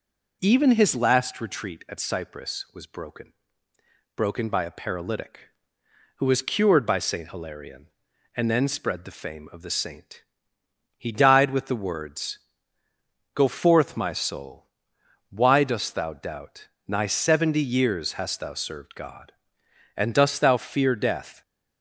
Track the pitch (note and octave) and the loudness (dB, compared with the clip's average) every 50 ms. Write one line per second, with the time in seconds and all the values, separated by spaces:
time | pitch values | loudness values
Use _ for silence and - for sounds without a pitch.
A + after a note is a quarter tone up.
0 | _ _ _ _ _ _ _ _ F3 G3 A#3 C4 D4 C4+ A#3+ G#3 G#3+ - - B2 | _ _ _ _ _ _ _ _ 2 4 4 6 6 4 6 6 4 4 4 2
1 | A#2+ A2+ B2 B2+ B2+ - - - A#2 G#2 - - - G2 E2+ - - - G2 - | 4 4 4 4 4 0 -8 -8 -8 -8 -8 -8 -8 -10 -10 -12 -14 -14 -12 -10
2 | - - A2 F#2 F2+ _ - - C2 - - - - _ _ F#2 D#2+ _ - F2+ | -6 -4 -4 -4 -4 _ -12 -14 -12 -10 -12 -12 -14 _ _ -18 -18 _ -12 -12
3 | E2 D2+ _ - - _ _ _ _ _ _ _ _ _ _ _ _ _ _ _ | -12 -12 _ -18 -20 _ _ _ _ _ _ _ _ _ _ _ _ _ _ _
4 | _ _ _ - A2+ G#2 G2+ - A2+ A2 G2+ F#2 F2 F2 - - - G#2+ F#2 F2 | _ _ _ -2 -2 -2 0 -4 -4 -2 -2 -2 -2 -4 -8 -8 -6 -6 -6 -4
5 | E2+ G2 A2 - - - - - - _ _ _ _ _ _ _ _ _ _ _ | -4 -4 -6 -6 -6 -12 -18 -20 -20 _ _ _ _ _ _ _ _ _ _ _
6 | _ _ _ _ C#3 C3 C3 B2 - - - - G#3+ G#3 F3+ D3 A#2 G#2 G2 F#2 | _ _ _ _ 0 2 2 0 0 -4 -2 2 4 6 6 4 4 2 -2 0
7 | - - - F2 E2 - - F2+ E2 D#2+ D2+ D2 C#2+ C#2+ C2+ C2 D2 _ _ _ | -2 -4 -6 -6 -8 -10 -10 -10 -10 -10 -10 -12 -14 -16 -16 -20 -20 _ _ _
8 | _ _ _ _ _ _ _ - A#2 A2+ A2+ A#2+ C3+ C#3 - - - A#2 F2+ F2 | _ _ _ _ _ _ _ -4 -2 0 2 2 0 0 -2 -4 -4 -4 -4 -4
9 | F2+ - - - - E2+ D#2 D#2 D2+ D#2 - E2+ E2+ F2 - - - E2 D2 D#2 | -10 -16 -16 -10 -10 -10 -10 -10 -16 -16 -18 -14 -10 -6 -6 -6 -6 -8 -12 -16
10 | _ _ - - _ _ _ _ _ _ _ _ _ _ _ _ _ _ _ _ | _ _ -20 -20 _ _ _ _ _ _ _ _ _ _ _ _ _ _ _ _
11 | - A#2+ G#2+ - C#3 C3+ C3+ C3+ C#3 C3 C3+ C3+ - - C3 A2 G2 F#2 E2+ D#2+ | -10 -8 2 4 6 8 8 6 6 4 0 -4 -2 -2 -4 -4 -2 -4 -4 -6
12 | D#2 D2+ D2 - - - - - _ _ _ _ _ _ _ _ _ _ _ _ | -8 -10 -10 -10 -10 -10 -10 -14 _ _ _ _ _ _ _ _ _ _ _ _
13 | _ _ _ _ _ _ _ - C#3 B2+ - - - F3 E3+ E3 C#3+ - - A#2 | _ _ _ _ _ _ _ 0 0 0 0 2 4 6 6 6 4 2 -2 -4
14 | G2 F2 E2 - - - F2+ D2 C#2 C2+ B1+ A#1+ _ _ _ _ _ _ _ _ | -4 -4 -4 -4 -6 -6 -8 -8 -12 -14 -18 -20 _ _ _ _ _ _ _ _
15 | _ _ _ _ _ _ F#2+ G2+ A#2+ B2+ C3+ C#3+ D3 B2+ B2 G#2 - - - F#2+ | _ _ _ _ _ _ -2 2 4 6 6 4 4 0 -2 -4 -4 -6 -6 -6
16 | E2 D#2+ D#2 C#2+ - F2 D#2 C#2+ C#2+ - _ - - _ _ _ _ - G2+ G2+ | -6 -6 -8 -8 -10 -10 -10 -10 -14 -16 _ -20 -20 _ _ _ _ -4 -2 -2
17 | G#2+ G2+ - - - - D#3+ D3+ E3 D#3+ D3 D3+ D3 B2+ B2 B2+ B2+ A#2 G2+ E2+ | 0 -2 -2 -2 2 2 2 2 2 0 0 0 -2 0 0 2 2 2 0 -2
18 | D#2 - - - F2+ - - - E2+ D#2 C#2+ - - - D#2 D2 C#2 _ - - | -6 -8 -6 -6 -6 -6 -6 -8 -10 -10 -8 -10 -10 -10 -10 -12 -14 _ -14 -14
19 | D2+ C2+ - D2 C#2+ - _ _ _ _ _ _ _ _ _ _ _ _ _ - | -12 -12 -14 -18 -20 -20 _ _ _ _ _ _ _ _ _ _ _ _ _ -2
20 | G#2 A#2 A2 C#3 C#3+ C#3 - - - C3+ B2+ A#2+ - - - C#3 C3+ C3+ B2 G#2+ | -2 2 4 4 4 4 2 2 4 4 4 2 -2 -4 -2 0 2 2 0 0
21 | A#2+ A#2 F#2 C#2+ C#2 - - - _ _ _ _ _ _ _ _ | 0 -2 -2 -2 -6 -14 -20 -20 _ _ _ _ _ _ _ _